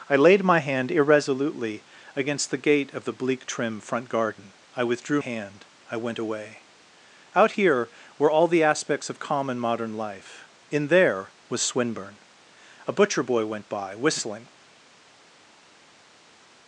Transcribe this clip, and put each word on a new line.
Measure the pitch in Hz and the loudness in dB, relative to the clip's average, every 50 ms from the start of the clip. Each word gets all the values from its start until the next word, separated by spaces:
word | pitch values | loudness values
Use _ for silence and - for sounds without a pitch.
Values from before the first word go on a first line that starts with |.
| - - | 0 2
I | 143 | 4
laid | 135 143 170 196 202 190 | 6 8 6 6 6 4
my | 185 175 165 | 2 2 2
hand | 135 147 135 131 127 127 | 2 0 -2 -2 -2 0
irresolutely | 180 160 143 147 151 147 143 151 135 131 139 147 - 135 120 110 107 107 - - - - - - - | 2 2 4 6 4 4 4 0 -2 -2 -2 -4 -4 -4 -6 -6 -6 -8 -14 -20 -20 -20 -20 -10 -6
against | 143 131 143 143 131 - - | -4 -4 -4 -4 -4 -4 -6
the | - | -6
gate | 131 - 156 147 147 139 139 - | -2 2 2 2 2 2 -4 -10
of | 143 - | -8 -8
the | 127 113 | -8 -6
bleak | - 131 127 131 127 - | -4 -2 -2 -2 -4 -6
trim | - - - 123 113 110 101 | -10 -6 -4 -4 -4 -6 -8
front | - - 131 117 127 123 | -8 -6 -6 -6 -6 -4
garden, | - 113 113 107 104 - 98 101 - - - _ - | -2 -2 -2 -2 -4 -10 -20 -20 -20 -20 -20 _ -4
I | 131 123 | -4 -2
withdrew | 117 123 - - - 147 | -2 -2 -4 -2 -4 -2
hand, | 147 139 131 120 110 104 98 98 104 - - _ _ - - | -2 -2 -4 -10 -10 -10 -12 -16 -20 -20 -20 _ _ -14 -10
I | 127 | -8
went | 113 117 120 113 117 | -6 -6 -6 -6 -6
away. | 113 107 110 107 107 110 110 - - - _ _ _ _ _ _ - - - - - - - | -6 -6 -6 -8 -8 -14 -18 -20 -20 -20 _ _ _ _ _ _ -20 -20 -20 -20 -20 -2 4
Out | 180 208 220 | 4 4 4
here | - 214 202 175 139 123 117 - - - - - - | 4 2 2 4 4 2 0 -4 -8 -20 -20 -20 -2
were | - 143 156 | 2 2 4
all | 151 156 170 | 6 4 4
the | 170 175 165 156 | 4 4 4 4
aspects | 151 151 - - - 147 131 - - | 4 2 0 -2 -4 -4 -4 -4 -10
of | 127 - | -12 -12
common | - - 151 139 139 135 123 123 | -6 -4 -2 -2 -2 -4 -4 -4
modern | 120 117 117 113 117 110 107 | -2 -2 -2 -2 -4 -8 -6
life. | 110 110 107 98 95 92 - - - - - _ _ _ _ | -8 -8 -8 -10 -14 -18 -20 -20 -20 -20 -20 _ _ _ _
In | 151 147 147 | -4 -4 0
there | 139 165 185 185 139 101 95 98 - _ _ _ _ | 4 4 6 6 4 2 -2 -6 -10 _ _ _ _
was | 131 113 | -6 -4
Swinburne. | - - - 127 120 117 110 98 95 101 104 - - _ _ _ - _ _ - - - - - - | -4 -2 0 -2 -2 -2 -4 -8 -12 -14 -18 -20 -20 _ _ _ -20 _ _ -20 -20 -20 -20 -12 -10
A | - 135 | -6 2
butcher | - 208 202 - 170 131 | 2 2 2 2 -4 -2
boy | 120 123 117 110 | 0 0 0 0
went | 107 110 107 101 _ | -2 -6 -8 -8 _
by, | 110 104 98 95 98 | -8 -8 -8 -10 -10
whistling. | 110 131 156 151 - - 120 104 110 120 - _ _ _ _ _ _ _ _ _ _ _ _ _ _ _ _ _ _ _ _ _ _ _ _ _ _ _ _ _ _ _ _ _ _ _ _ _ _ _ _ _ _ _ | -2 -2 -2 -2 -2 -6 -8 -10 -12 -16 -20 _ _ _ _ _ _ _ _ _ _ _ _ _ _ _ _ _ _ _ _ _ _ _ _ _ _ _ _ _ _ _ _ _ _ _ _ _ _ _ _ _ _ _